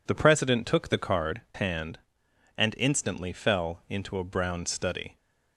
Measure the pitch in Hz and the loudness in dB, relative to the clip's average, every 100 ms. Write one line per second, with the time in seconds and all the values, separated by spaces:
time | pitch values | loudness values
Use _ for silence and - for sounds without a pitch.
0 | - - 151 156 131 120 - 165 - 107 | -2 4 6 6 4 0 2 0 0 -4
1 | - 92 78 80 _ - 98 82 80 - | 0 0 0 -6 _ -4 -2 -2 -6 -10
2 | _ _ _ _ _ - 110 - 131 143 | _ _ _ _ _ 0 0 2 0 2
3 | - 71 90 - - 98 82 85 _ 98 | -2 -4 -6 -2 2 2 0 -6 _ -6
4 | 95 98 90 95 90 87 85 - 92 85 | -4 -6 -2 -2 -2 -2 -6 -2 -2 -4
5 | 82 _ _ _ _ | -10 _ _ _ _